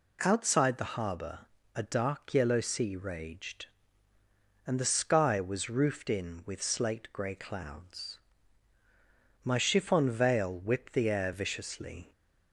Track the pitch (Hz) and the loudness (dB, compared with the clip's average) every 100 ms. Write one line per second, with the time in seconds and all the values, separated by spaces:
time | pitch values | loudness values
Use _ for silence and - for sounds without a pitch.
0 | _ - 180 226 - - 131 120 110 - | _ -2 2 2 4 4 4 2 -6 -2
1 | 107 87 78 80 - _ _ - 107 123 | -2 -4 -6 -10 -18 _ _ -8 -2 0
2 | 123 143 - 139 120 120 - - 113 92 | 0 -2 0 2 4 4 0 -2 -2 -2
3 | 98 85 80 82 - - - _ _ _ | -6 -6 -8 -10 -12 -12 -18 _ _ _
4 | _ _ _ _ _ _ - 127 127 - | _ _ _ _ _ _ -4 -2 0 -2
5 | - 160 151 104 92 98 - 117 147 - | 4 4 4 2 -2 -6 -4 0 0 0
6 | - 104 87 85 95 95 - - 113 113 | -4 -4 -4 -10 -10 -6 -4 -2 -2 -4
7 | - - 98 95 - 98 76 78 90 - | -10 -8 -6 -8 -8 -8 -8 -12 -16 -14
8 | - - _ _ _ _ _ _ _ _ | -14 -16 _ _ _ _ _ _ _ _
9 | _ _ _ _ 123 123 - 196 - 180 | _ _ _ _ -2 0 4 2 4 4
10 | 131 113 123 120 92 90 98 123 - 135 | 4 4 4 4 0 -4 0 0 0 0
11 | 110 104 92 92 98 - - - 85 82 | 2 2 -2 -2 -4 -4 -8 -10 -12 -12
12 | 85 _ _ _ _ | -16 _ _ _ _